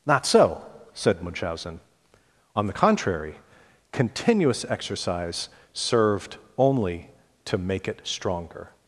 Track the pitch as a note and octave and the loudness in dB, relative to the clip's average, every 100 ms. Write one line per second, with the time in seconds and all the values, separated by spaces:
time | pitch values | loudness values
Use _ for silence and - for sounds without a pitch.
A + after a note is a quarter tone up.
0 | D3 C#3+ - A3+ A2+ D#2 - - - - | 4 2 6 6 6 2 -12 -20 -20 0
1 | A#2+ E2+ F2 E2+ F2+ E2 E2+ E2 _ _ | 0 0 -4 -6 -6 -6 -10 -14 _ _
2 | _ _ _ _ _ G#2 G#2 - G3+ G#3+ | _ _ _ _ _ -4 -4 2 2 4
3 | - E2 D#2 - _ - _ _ _ - | 0 -4 -6 -14 _ -20 _ _ _ -2
4 | A#2 - - A3 D3 A2+ - A2+ - G2+ | -2 0 2 4 2 0 -4 -6 -6 -6
5 | - F2 F2 E2+ - - _ - - A#2+ | -4 -4 -6 -8 -12 -16 _ -8 0 4
6 | G#2+ G2+ - - - - C3+ C3+ F#2+ E2+ | 4 2 -4 -18 -12 2 2 2 -2 -4
7 | - _ _ _ - G2+ F2+ F#2+ - - | -12 _ _ _ -6 -4 -2 -2 -4 -10
8 | - - G#2+ F2 E2+ - - _ | -10 -6 -4 -6 -8 -16 -18 _